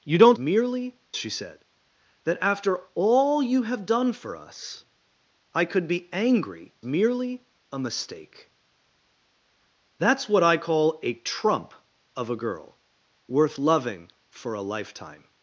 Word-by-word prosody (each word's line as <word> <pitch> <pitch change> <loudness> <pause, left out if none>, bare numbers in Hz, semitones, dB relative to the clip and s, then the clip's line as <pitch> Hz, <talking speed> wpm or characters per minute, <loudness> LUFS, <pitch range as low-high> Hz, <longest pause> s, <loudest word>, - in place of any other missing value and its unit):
"You 160 +3 +1
don't 235 +4 +10
merely," 245 - -1 0.2
she - - -4
said, - - -8 0.6
"that, 170 +2 -1
after 200 -2 +1
all 265 - +4
you 255 0 +2
have 230 -4 -5
done 240 +2 +2
for - - -11
us, - - -13 0.7
I 170 - +3
could 175 0 -1
be 175 +1 -3
angry 190 - 0
merely 245 - -1 0.3
a 135 - -8
mistake?" 430 - -8 1.5
That's 270 -2 +2
what 200 -4 +5
I 170 0 +6
call 160 -1 +1
a 120 - -2
trump 115 - -2 0.4
of 125 -2 -6
a 120 - -2
girl, 115 +1 -8 0.5
worth 145 +2 +1
loving 125 - 0 0.2
for 120 -4 -9
a 105 - -6
lifetime. 100 0 -9
175 Hz, 130 wpm, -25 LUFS, -, 1.5 s, don't